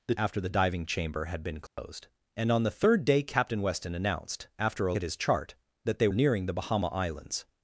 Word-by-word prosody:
The 120 - +2
after 105 -1 -1
the 95 0 -5
diving 90 -4 +2
chamber 80 -2 -2
had 85 -2 -7
been 80 -2 -7
closed, - - -12 0.3
and 115 +2 +2
on 115 0 +4
the 110 - +2
third 215 - +4
day 140 -1 +5
Captain 125 -5 0
Weston 90 -2 -2
announced, 95 +4 -3
after 110 -2 0
a 90 - 0
at 105 - -3
his 85 - -3
chart, - - 0 0.3
that - - -1
they - - +5
nearing 115 -5 +3
the 95 - -3
Bahama 100 -1 0
Islands. 85 -5 -4
100 Hz, 210 wpm, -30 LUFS, 90-115 Hz, 0.3 s, day